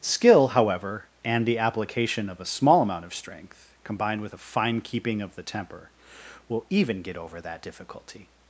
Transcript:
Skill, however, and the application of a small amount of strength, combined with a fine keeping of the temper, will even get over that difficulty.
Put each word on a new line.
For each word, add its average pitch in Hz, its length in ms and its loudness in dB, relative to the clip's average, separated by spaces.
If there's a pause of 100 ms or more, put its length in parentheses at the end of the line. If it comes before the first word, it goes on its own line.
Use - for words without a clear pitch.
Skill, 175 460 6
however, 104 540 0 (200)
and 117 220 0
the 117 140 2
application 113 680 -2
of 92 140 -10
a 90 40 -12
small 151 360 6
amount 90 240 -2
of 87 80 -14
strength, - 540 -16 (160)
combined 107 380 -4
with 104 140 -10
a 95 60 -16
fine 117 420 -2
keeping 113 400 -4
of 98 140 -8
the - 80 -12
temper, 90 480 -10 (580)
will 113 220 -4
even 127 320 0
get 90 140 -10
over 85 240 -12
that 82 240 -12
difficulty. - 640 -16 (220)